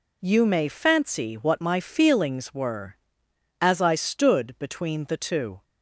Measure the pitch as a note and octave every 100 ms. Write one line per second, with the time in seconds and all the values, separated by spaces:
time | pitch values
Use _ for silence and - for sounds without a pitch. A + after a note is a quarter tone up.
0 | _ _ F3+ A3 A3+ F3 D3+ - D#4+ D#4+
1 | C#4+ - A2+ A2 D3+ D#3+ E3+ F3+ - -
2 | D#4 B3+ D3 C3 - C#3 C3 G#2+ G2 -
3 | _ _ _ _ _ _ F3+ F3+ F3 D#3+
4 | - - C#4 E3 A#2 B2+ C#3+ - E3+ D#3
5 | C#3+ D#3+ - E3 A2+ F#2+ _ _